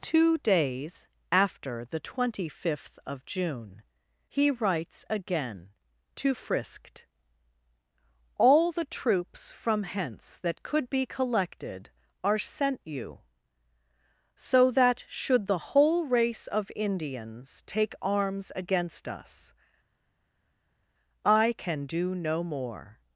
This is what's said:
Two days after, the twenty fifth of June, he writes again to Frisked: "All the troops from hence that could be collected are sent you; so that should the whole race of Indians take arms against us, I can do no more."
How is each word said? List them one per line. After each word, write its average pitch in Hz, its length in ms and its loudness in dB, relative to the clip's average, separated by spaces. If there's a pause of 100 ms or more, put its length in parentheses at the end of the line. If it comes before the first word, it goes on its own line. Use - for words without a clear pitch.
Two 330 380 4
days 151 680 0 (220)
after, 139 540 0
the 160 140 -4
twenty 226 500 -4
fifth - 560 -4
of 139 180 -8
June, 117 600 -6 (440)
he 285 220 2
writes 190 640 -2
again 131 580 -4 (460)
to 277 180 0
Frisked: - 760 -6 (1300)
"All 302 340 6
the 330 140 -2
troops - 680 -2
from 214 320 -2
hence 170 540 -6
that - 260 -4
could 294 260 -2
be 262 160 0
collected 180 880 -4 (320)
are 208 160 2
sent 277 460 -2
you; 120 380 -8 (1120)
so 254 340 4
that 247 380 4
should 226 380 0
the - 280 -2
whole 311 300 6
race 240 420 0
of 202 300 -2
Indians 135 920 -4
take 214 340 -2
arms 196 540 -2
against 180 540 -2
us, - 440 -10 (1700)
I 220 320 4
can 147 280 -4
do 180 300 -2
no 165 260 -2
more." 120 600 -6 (140)